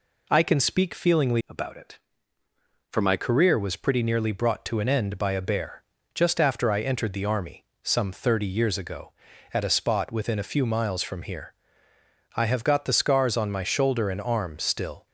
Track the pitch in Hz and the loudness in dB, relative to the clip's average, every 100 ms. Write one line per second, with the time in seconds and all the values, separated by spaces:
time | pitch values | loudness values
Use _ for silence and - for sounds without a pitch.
0 | _ _ _ 147 170 147 - - 185 - | _ _ _ 2 4 2 2 0 0 0
1 | 180 165 131 117 - 82 - - - - | 2 4 4 0 -2 -8 -8 -10 -20 -20
2 | _ _ _ _ _ _ _ _ _ - | _ _ _ _ _ _ _ _ _ 0
3 | 101 95 - 120 180 131 101 - - 127 | 2 2 2 2 4 2 -2 -2 -2 0
4 | 113 117 110 98 117 - - 113 110 139 | 0 0 -2 0 0 -2 -4 -2 0 0
5 | 101 95 98 98 92 101 78 - _ _ | 0 -2 -2 -2 -2 -4 -4 -12 _ _
6 | _ - 165 - 147 - 117 104 123 131 | _ 0 0 2 0 2 0 0 -2 -2
7 | 107 98 101 107 82 - _ _ - - | -2 -2 -2 -2 -4 -12 _ _ -4 -2
8 | 101 - 127 110 101 95 113 98 87 76 | -2 -2 0 2 0 0 0 -2 -6 -10
9 | - _ - - - 113 98 - - 107 | -12 _ -20 -20 -4 -2 0 0 0 0
10 | 90 110 107 107 98 147 123 113 110 92 | -2 -2 -2 -2 -2 0 0 0 0 -2
11 | - 90 98 85 - _ _ _ _ _ | -4 -6 -6 -8 -10 _ _ _ _ _
12 | _ _ _ - 110 120 131 147 - - | _ _ _ -2 0 2 2 0 2 0
13 | - 135 127 113 104 98 90 - 135 120 | 2 2 2 0 0 -2 -2 2 2 2
14 | 101 95 110 117 90 78 - - 87 76 | 0 -2 -2 -2 -2 -4 -4 -4 -4 -6
15 | _ | _